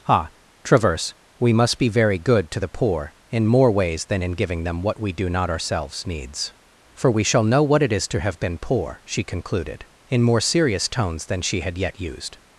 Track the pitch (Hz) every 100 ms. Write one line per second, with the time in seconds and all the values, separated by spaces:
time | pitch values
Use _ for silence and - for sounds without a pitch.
0 | - 104 80 _ _ _ - 135 104 80
1 | - - _ _ 120 113 120 - 127 110
2 | 107 95 82 113 80 110 92 - 120 80
3 | 73 - _ 113 110 127 131 101 90 80
4 | - 98 90 87 92 85 85 85 98 -
5 | 107 87 92 90 90 82 - 87 71 -
6 | 92 80 64 71 - - _ _ _ -
7 | 139 110 104 131 110 135 151 151 135 101
8 | - 107 101 - 95 85 - 127 76 -
9 | - - - 90 - 98 76 - - _
10 | _ 123 120 113 - 170 156 92 - -
11 | 98 82 - 95 - 95 82 87 90 -
12 | 85 - - - _